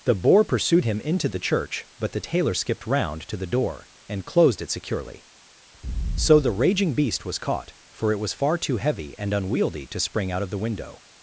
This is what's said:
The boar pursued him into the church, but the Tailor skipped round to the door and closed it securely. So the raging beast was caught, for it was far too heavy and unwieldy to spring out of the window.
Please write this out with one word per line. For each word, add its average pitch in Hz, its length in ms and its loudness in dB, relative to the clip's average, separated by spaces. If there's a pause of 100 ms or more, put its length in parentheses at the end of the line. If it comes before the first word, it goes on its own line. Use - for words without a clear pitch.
The 120 100 4
boar 143 280 6
pursued 170 400 2
him 107 180 0
into 156 280 0
the 92 100 -4
church, - 480 -4 (120)
but 110 120 -2
the 104 100 -4
Tailor 143 360 0
skipped - 320 -4
round 90 360 -2
to - 140 -8
the 90 100 -4
door 92 420 -2 (200)
and 101 160 -6
closed 156 360 4
it 82 100 -6
securely. 71 540 -6 (880)
So 151 240 6
the 127 140 2
raging 165 420 2
beast 135 300 0
was 90 120 -6
caught, 80 360 -4 (180)
for 107 220 0
it 104 60 0
was 104 140 -4
far 156 240 0
too 131 200 -2
heavy 95 420 -4
and 101 140 -2
unwieldy 95 560 -2
to 95 100 -6
spring 95 320 -2
out 92 120 -2
of 92 80 -6
the 101 80 -4
window. 98 440 -6 (200)